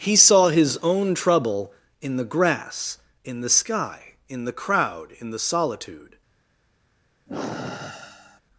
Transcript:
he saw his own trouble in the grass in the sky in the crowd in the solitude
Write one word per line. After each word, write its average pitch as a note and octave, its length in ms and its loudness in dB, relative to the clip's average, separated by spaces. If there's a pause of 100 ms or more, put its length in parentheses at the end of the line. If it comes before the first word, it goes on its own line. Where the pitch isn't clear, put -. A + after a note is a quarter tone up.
he G#3 140 0
saw F#3+ 340 8
his D#3 320 2
own F#3+ 320 0
trouble A#2 580 0 (300)
in C3+ 140 -6
the B2+ 80 -2
grass D3 760 -2 (280)
in A#2+ 160 -10
the B2 80 -6
sky D3+ 640 -2 (160)
in B2 160 -8
the B2 80 -4
crowd A2 640 -2
in A2+ 140 -12
the A2+ 80 -8
solitude G#2+ 760 -4 (2500)